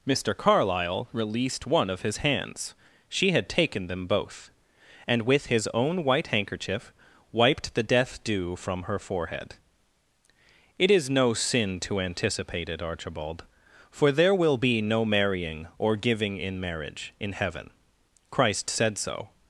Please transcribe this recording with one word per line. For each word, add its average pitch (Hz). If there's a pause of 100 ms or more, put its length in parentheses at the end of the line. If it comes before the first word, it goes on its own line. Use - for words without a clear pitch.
Mister 127
Carlyle 101
released 117
one 131
of 92
his 107
hands; - (340)
she -
had 131
taken 147
them 92
both; - (560)
and 120
with 135
his 107
own 151
white 127
handkerchief, - (380)
wiped 120
the 117
death 123
dew 90
from 90
her 101
forehead. - (1200)
"It 190
is 151
no 131
sin 98
to 101
anticipate 92
it, 78
Archibald, 82 (460)
for 147
there 175
will 160
be 117
no 113
marrying 92 (120)
or 110
giving 104
in 92
marriage 82
in 101
Heaven: 87 (600)
Christ 110
said 110
so. 58 (200)